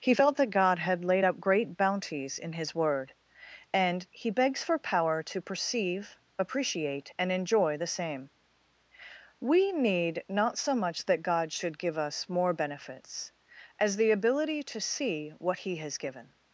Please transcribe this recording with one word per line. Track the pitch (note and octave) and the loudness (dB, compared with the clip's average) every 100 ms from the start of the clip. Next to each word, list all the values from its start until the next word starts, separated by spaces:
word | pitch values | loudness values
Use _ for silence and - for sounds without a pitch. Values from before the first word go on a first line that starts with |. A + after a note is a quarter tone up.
He | - | 4
felt | A#3 F#3+ F#3+ | 6 4 4
that | B3+ | 2
God | G3 F#3 F3 | 4 4 2
had | E3+ F3+ | 0 0
laid | F3 F#3+ | 2 4
up | F#3+ E3+ | 4 2
great | F#3+ G3 A3 E3+ | 2 2 0 0
bounties | G3 G3+ - D3 C3+ - | 0 0 -4 -8 -6 -8
in | - | -8
his | D#3+ D#3 | -6 -6
word, | E3 D#3+ C#3 C3+ _ _ - - - - | 0 2 0 -4 _ _ -20 -20 -20 -2
and | F#3+ F#3 F3+ F3+ | 2 2 0 -6
he | - - | -6 -2
begs | F#3+ C4 C4+ | 2 2 0
for | - E4 | -2 -2
power | - F3+ E3 D#3+ | 2 2 2 0
to | D#3 A3+ | -2 -8
perceive, | - F#3+ - A#3+ F#3 F#3 G#3 - _ - | -6 -6 -4 -2 -2 -2 -8 -20 _ -6
appreciate, | F#3 C4+ B3+ F3+ D3 C#3 - - | -4 -2 -2 -2 -4 -4 -8 -4
and | F3+ | -2
enjoy | F#3 F3+ A3 E3 D3+ | 0 2 4 4 0
the | E3+ | -4
same. | - E3+ C#3 C3+ _ _ _ _ _ _ - - - - _ | -4 -4 -6 -10 _ _ _ _ _ _ -20 -20 -20 -20 _
We | A3+ F4 G4 | 4 4 4
need | F4 A#3 F3+ E3+ E3 - | 2 2 2 0 -2 -4
not | G3 A3 - | 0 0 0
so | - | 0
much | C4 F3+ E3 | 0 0 -2
that | - F3+ | 0 0
God | F3 E3+ D#3+ | 2 0 0
should | - F3 D3+ | -4 -6 -4
give | F3 D#3 | -4 -2
us | D3 - - | -4 -6 -4
more | F3+ F3+ | 0 0
benefits, | E3 D3 C#3+ - C3 - - - _ _ - - - | 0 -4 -6 -12 -16 -14 -14 -14 _ _ -20 -20 0
as | G#3 | 0
the | G3 A3 | 4 4
ability | G#3+ A3+ C#4 D#4 D4+ | 6 4 2 0 -2
to | C#4 C4+ | -6 -8
see | - - C4+ D#3 D3+ D#3 | -6 -2 -2 -2 -6 -4
what | F3 F#3 | -2 -2
he | G3 E3 | -4 -6
has | D#3 - | -6 -6
given. | C#3+ B2+ A#2 _ _ | -8 -10 -18 _ _